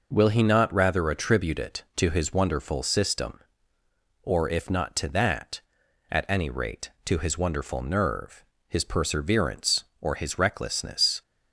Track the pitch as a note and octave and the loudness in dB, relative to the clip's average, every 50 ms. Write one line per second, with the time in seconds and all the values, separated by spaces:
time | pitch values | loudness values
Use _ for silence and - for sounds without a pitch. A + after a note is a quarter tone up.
0 | _ _ - G#2 G#2+ G#2+ G#2+ A#2+ A2+ G#2+ G#2+ A2+ A2+ - - G2 F#2+ F#2+ F2 F#2+ | _ _ 4 4 4 6 6 4 4 6 6 4 4 4 4 4 4 4 4 2
1 | E2 D#2 D2+ - - - A#2 G2+ F#2+ D#2+ D#2 C2 A#1+ - _ - _ _ _ - | 0 0 -2 -2 2 2 2 2 2 0 -2 -4 -6 -8 _ -14 _ _ _ 0
2 | - A2 - F2+ D#2 - - F#2 F#2+ F2+ D#2 D2 - - D#2 C2+ C2+ - - G#2 | 0 2 2 0 -2 0 0 0 2 2 0 -4 -4 -4 -4 -4 -2 0 0 0
3 | G2 - - - B1 - - - _ _ _ _ _ _ _ _ _ _ _ _ | 0 0 -2 -4 -4 -8 -8 -16 _ _ _ _ _ _ _ _ _ _ _ _
4 | _ _ _ _ _ - F#2 E2+ D#2+ - E2 E2 - - F#2 F2+ F2 - _ - | _ _ _ _ _ 0 0 0 2 0 0 -2 -2 0 -2 -2 -2 -2 _ -6
5 | - D2+ C#2 F#2 A#2 G#2+ C#2+ - - _ - - _ _ _ _ _ _ _ _ | -6 -2 0 0 2 2 0 -4 -6 _ -16 -16 _ _ _ _ _ _ _ _
6 | _ _ E2 D#2+ - - G2 F#2+ E2 C#2 B1 B1+ A#1+ A1 - _ - - _ _ | _ _ -4 -4 -2 0 -2 -2 -2 -4 -4 -6 -6 -6 -6 _ -14 -18 _ _
7 | _ - F#2+ E2 - E2 - - F2 F2+ D#2 C#2+ C2+ - - B1 B1+ C#2 F2 G#2 | _ -2 -2 0 0 -2 -2 0 -2 -2 -2 -4 -4 -6 -6 -6 -4 -2 0 0
8 | G2 C#2+ G#1 G1+ - - - - _ _ _ _ _ _ - E2+ - - - E2+ | 0 0 -2 -4 -10 -14 -20 -20 _ _ _ _ _ _ -4 -4 -2 0 0 0
9 | D2+ - - D#2 D2 E2 G#2+ A2+ F2 B1+ G1+ - - - - - - _ _ _ | 0 0 -2 -2 0 2 2 2 2 0 -4 -4 -2 -2 -2 -2 -2 _ _ _
10 | - D#2 C#2+ - - C#2+ - - F2+ G2+ - - - - - - - A#1+ - - | -4 -4 -4 -2 -4 -6 0 0 0 0 0 -2 -6 -6 -6 -6 -6 -8 -2 0
11 | - - - - _ _ _ _ _ _ | 0 0 0 -4 _ _ _ _ _ _